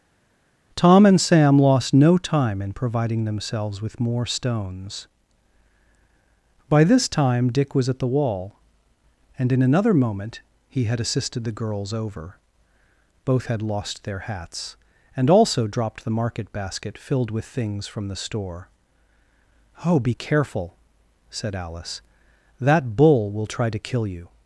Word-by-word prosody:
Tom 185 +4 +9
and 190 -4 +7
Sam 145 -4 +6
lost 135 -2 +4
no 155 +6 +7
time 130 - -1
in 100 0 -7
providing 115 +1 -3
themselves 105 -1 -6
with 110 +2 -9
more 120 0 -2
stones. 100 -5 -6 1.6
By 150 0 +7
this 255 +8 +5
time 125 -4 +1
Dick 140 +2 -1
was 135 -2 +1
at 130 -1 -3
the 130 - -1
wall 120 -8 -2 0.8
and 125 0 -1
in 130 0 +3
another 185 - +4
moment 115 -5 -2 0.3
he 130 -2 -3
had 120 +2 -3
assisted 125 0 -3
the 120 - -5
girls 105 -1 -7
over. 105 -6 -9 0.9
Both 130 -3 0
had 115 -3 -4
lost 105 -1 -6
their 100 -2 -8
hats 90 -3 -10 0.4
and 130 +2 +1
also 180 - +5
dropped 110 0 -6
the - - -6
market 115 -2 -4
basket 100 +2 -9
filled 130 -7 -3
with 110 +1 -6
things 105 -5 -7
from 105 -3 -9
the 95 - -9
store. 95 -2 -8 1.1
"Oh, 170 -3 +3
be 120 0 -1
careful," 110 - -3 0.5
said 105 - -7
Alice. 85 -2 -9 0.6
"That 130 -5 +2
bull 140 -9 +5
will 110 +1 -6
try 120 +2 -3
to 110 -1 -5
kill 115 0 -4
you." 85 -3 -11
115 Hz, 145 wpm, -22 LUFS, 105-135 Hz, 1.6 s, Tom